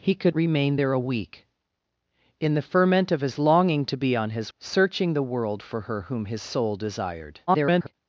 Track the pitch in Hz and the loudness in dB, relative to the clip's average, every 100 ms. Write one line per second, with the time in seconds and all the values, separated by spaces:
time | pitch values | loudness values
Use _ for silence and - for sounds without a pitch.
0 | - 185 180 156 165 151 139 143 135 131 | 0 2 2 2 0 2 2 2 0 0
1 | 123 120 90 - _ _ _ _ _ _ | -2 -4 -6 -14 _ _ _ _ _ _
2 | _ _ _ _ 156 151 - 185 185 185 | _ _ _ _ -2 -2 0 2 4 4
3 | 185 156 135 131 151 165 185 147 139 131 | 2 0 -2 0 4 4 4 0 -2 -2
4 | 131 120 110 113 107 - - 190 190 - | 0 0 -2 -4 -8 -12 -4 2 2 0
5 | 180 147 131 123 110 104 - 117 104 107 | 0 0 -2 -2 -2 -4 -6 -8 -6 -8
6 | 90 123 101 110 - 139 110 101 107 101 | -6 -6 -6 -8 -4 -2 -2 -2 -6 -6
7 | 95 82 76 - - 180 147 175 - _ | -6 -8 -14 -10 0 2 4 2 0 _